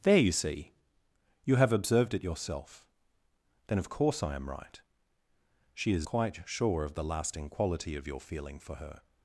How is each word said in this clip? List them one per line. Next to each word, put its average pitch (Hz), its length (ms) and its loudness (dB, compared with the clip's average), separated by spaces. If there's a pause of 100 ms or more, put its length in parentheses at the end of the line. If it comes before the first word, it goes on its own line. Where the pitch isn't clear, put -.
"There, 101 140 8
you 98 140 6
see! 76 400 -4 (720)
you 131 120 4
have 127 140 6
observed 113 440 4
it 98 100 -4
yourself; 80 640 -8 (760)
then 104 120 0
of 90 120 -2
course 147 320 0
I 73 120 -4
am 67 140 -8
right. - 320 -12 (960)
She - 180 0
is 80 160 0
quite 107 460 -4
sure 92 340 0
of 73 120 -6
the 80 80 -4
lasting 78 480 -6
quality 85 440 -2
of 69 120 -8
your 67 140 -8
feeling 71 380 -10
for - 180 -12
her! 73 260 -14 (220)